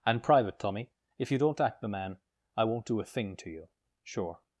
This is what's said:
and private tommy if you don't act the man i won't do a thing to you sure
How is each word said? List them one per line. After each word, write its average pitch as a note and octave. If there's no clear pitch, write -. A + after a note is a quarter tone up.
and A#2
private B2
tommy G#2
if C3
you C#3
don't D3
act B2+
the A2+
man F#2+
i A2+
won't A2+
do A2
a F#2+
thing G2+
to -
you D#2+
sure F2